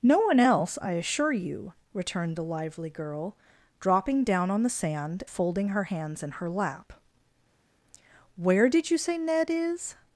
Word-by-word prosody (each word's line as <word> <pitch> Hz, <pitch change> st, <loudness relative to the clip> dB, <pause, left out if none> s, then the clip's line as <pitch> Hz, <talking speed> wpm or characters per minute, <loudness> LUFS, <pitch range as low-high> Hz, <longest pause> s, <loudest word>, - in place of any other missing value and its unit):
"No 290 Hz, +9 st, +8 dB
one 390 Hz, -, +5 dB
else, 245 Hz, -9 st, +5 dB
I 195 Hz, -, -4 dB
assure 295 Hz, -, +1 dB
you," 190 Hz, -, -5 dB, 0.2 s
returned 175 Hz, -3 st, -4 dB
the 170 Hz, -, -5 dB
lively 160 Hz, 0 st, -6 dB
girl, 155 Hz, +4 st, -8 dB, 0.4 s
dropping 195 Hz, +9 st, +3 dB
down 185 Hz, -5 st, +2 dB
on 205 Hz, +3 st, +1 dB
the 245 Hz, -, +3 dB
sand 165 Hz, -, -4 dB
folding 185 Hz, +3 st, -1 dB
her 200 Hz, 0 st, -1 dB
hands 160 Hz, -5 st, -6 dB
in 145 Hz, -1 st, -7 dB
her 175 Hz, -, -7 dB
lap. 200 Hz, +4 st, -4 dB, 1.4 s
"Where 185 Hz, +6 st, +5 dB
did 330 Hz, +3 st, +2 dB
you 335 Hz, -, +4 dB
say 340 Hz, +2 st, -1 dB
Ned 320 Hz, 0 st, +1 dB
is?" 335 Hz, +1 st, -2 dB
195 Hz, 160 wpm, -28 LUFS, 170-270 Hz, 1.4 s, No